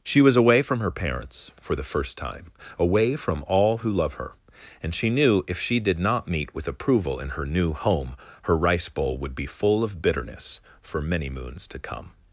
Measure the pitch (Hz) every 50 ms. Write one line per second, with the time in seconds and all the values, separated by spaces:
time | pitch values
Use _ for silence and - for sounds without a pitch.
0 | _ - - 139 139 139 120 123 117 120 120 127 143 - 131 117 110 90 - -
1 | 95 73 62 60 57 - - - - - - - - - 76 67 65 - - 73
2 | 67 - - - 73 64 - - 82 - _ _ - - - - 85 87 90 -
3 | - 120 139 156 - - 80 76 - - 92 95 101 110 113 110 110 113 101 90
4 | 80 76 - - 62 - - _ _ _ _ - - - - _ - 80 85 -
5 | - 113 120 139 151 127 104 95 - - 90 - - - 120 120 104 101 87 82
6 | 90 104 120 120 - - 85 78 73 - - 69 - 71 69 - - - 131 110
7 | 87 69 65 62 69 69 65 - 71 71 76 90 87 82 76 - - 104 92 73
8 | 65 64 64 - - - - - - - 85 80 82 87 90 82 - - - 73
9 | 71 67 64 64 71 69 65 71 71 69 - - - 104 107 107 113 107 101 80
10 | 78 90 80 67 60 57 53 - - - - - _ - - _ - - - 78
11 | 73 80 87 82 73 67 65 65 62 62 64 - - - - 69 - - - -
12 | - 90 - _ _ _